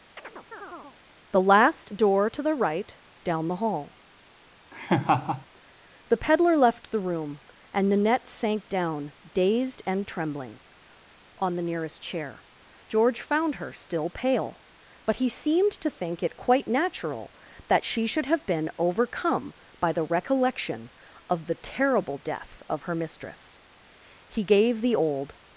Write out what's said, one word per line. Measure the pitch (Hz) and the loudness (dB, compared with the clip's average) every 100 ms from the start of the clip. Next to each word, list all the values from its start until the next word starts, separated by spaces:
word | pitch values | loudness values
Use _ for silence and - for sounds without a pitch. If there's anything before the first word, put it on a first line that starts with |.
| - - - 370 - 440 392 330 277 - - - - | -20 -20 -18 -18 -16 -14 -14 -14 -18 -20 -20 -20 0
"The | 196 | 2
last | 190 202 254 - - 202 | 6 8 8 4 -4 2
door | 208 196 208 | 4 4 2
to | - | 0
the | 294 | -2
right | 302 185 160 - - - - | 0 0 -2 -8 -16 -20 -8
down | - 160 165 | -4 -2 -2
the | 175 | -2
hall." | 220 165 143 - - - - - - - - - - 160 - 135 - 135 - - - - - - - | -2 -2 -8 -18 -20 -20 -20 -20 -20 -20 -20 -14 0 0 2 0 0 -8 -10 -20 -20 -20 -20 -20 -2
The | 190 | -2
peddler | - 311 349 320 | 2 4 6 6
left | 240 - - | 4 2 -6
the | 220 | -4
room | 185 165 151 147 - - - | -2 -4 -4 -10 -16 -20 -6
and | 202 196 | 0 2
Nanette | 202 208 240 - | 4 2 0 -2
sank | - 214 214 - | -2 -2 -4 -2
down | 190 170 151 147 - - | -2 -2 -4 -8 -12 -4
dazed | 190 185 226 262 - | 0 2 2 0 -4
and | - 190 202 | -4 -4 -4
trembling | - 160 143 123 107 - - - - - - - - | -6 -4 -6 -10 -16 -20 -20 -20 -20 -20 -20 -20 -4
on | 190 | -2
the | 175 | -2
nearest | 170 165 160 - | -2 -4 -4 -6
chair. | - 170 143 110 - - - - - | -6 -6 -8 -12 -20 -20 -20 -20 -2
George | 220 233 240 | 2 2 0
found | - 302 320 | -2 0 0
her | - 135 | -4 -8
still | - - 165 160 | -6 -2 -2 -4
pale, | - 254 247 120 - - - - - - | -4 0 0 -2 -10 -20 -20 -20 -6 -4
but | |
he | 214 254 | 0 0
seemed | - 302 330 403 | 2 2 2 2
to | - 311 | 0 -6
think | - 170 170 | -4 -6 -2
it | 175 - | -4 -2
quite | - 262 - | 2 2 4
natural | 240 349 - 156 123 104 - - - - | 0 0 -2 -6 -6 -10 -16 -20 -20 0
that | 180 | 2
she | - - | 2 0
should | 220 311 262 | 0 0 0
have | 302 | -2
been | - 165 160 - | 0 -2 -2 0
overcome | 175 180 240 - 349 190 147 - - - | 0 2 -2 0 0 0 -4 -14 -20 -4
by | 170 | -2
the | 160 | 0
recollection | 156 170 - 269 254 - - 113 117 - - - - | 0 -2 0 0 0 -2 -6 -8 -10 -20 -20 -20 -4
of | 170 160 | -4 -2
the | |
terrible | 160 - - 277 240 - 143 | -4 -4 -2 2 2 -2 -8
death | - 135 - - - | -6 -8 -10 -18 -8
of | 156 | -6
her | - | -4
mistress. | 165 160 - 101 - - - - - - - - - - | -4 -4 -8 -10 -6 -6 -6 -12 -20 -20 -20 -20 -20 -8
He | - | -6
gave | 190 202 233 226 | 4 6 6 2
the | 247 | 0
old | 214 160 139 143 - - | 2 2 -2 -6 -12 -20